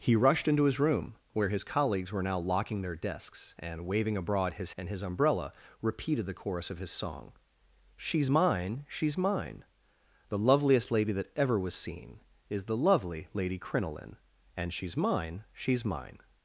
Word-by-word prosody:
He 120 Hz, -, +5 dB
rushed 135 Hz, +9 st, +5 dB
into 150 Hz, -1 st, +5 dB
his 140 Hz, -2 st, +3 dB
room, 145 Hz, -5 st, +2 dB, 0.2 s
where 105 Hz, -2 st, +2 dB
his 100 Hz, 0 st, -1 dB
colleagues 100 Hz, -11 st, 0 dB
were 100 Hz, -3 st, -1 dB
now 95 Hz, -1 st, 0 dB
locking 95 Hz, +4 st, -1 dB
their 90 Hz, -3 st, -4 dB
desks, 80 Hz, -, -7 dB
and 85 Hz, +1 st, -8 dB
waving 105 Hz, +3 st, +1 dB
abroad 95 Hz, -1 st, 0 dB
his -, -, -5 dB
and 90 Hz, -1 st, -8 dB
his 100 Hz, -1 st, -4 dB
umbrella, 90 Hz, -2 st, +2 dB, 0.3 s
repeated 115 Hz, -, -1 dB
the 95 Hz, -, -5 dB
chorus 90 Hz, -1 st, -5 dB
of 90 Hz, -, -9 dB
his 95 Hz, -, -4 dB
song. -, -, -5 dB, 0.6 s
'She's 145 Hz, -4 st, +1 dB
mine, 140 Hz, -, +3 dB
she's 150 Hz, -1 st, -1 dB
mine 190 Hz, +1 st, -1 dB, 0.6 s
The 105 Hz, -, -1 dB
loveliest 130 Hz, +2 st, +6 dB
lady 110 Hz, -2 st, +3 dB
that 95 Hz, +5 st, -5 dB
ever 130 Hz, -7 st, +3 dB
was 90 Hz, -2 st, -2 dB
seen -, -, -5 dB, 0.3 s
Is 100 Hz, -1 st, -3 dB
the 110 Hz, +2 st, -2 dB
lovely 120 Hz, -, +3 dB
Lady 95 Hz, -2 st, -2 dB
Crinoline; -, -, -4 dB, 0.4 s
and 85 Hz, 0 st, -4 dB
she's 90 Hz, -1 st, -5 dB
mine, 80 Hz, +5 st, 0 dB
she's 125 Hz, -2 st, 0 dB
mine!' 85 Hz, -, -5 dB
105 Hz, 170 wpm, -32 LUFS, 90-130 Hz, 0.6 s, loveliest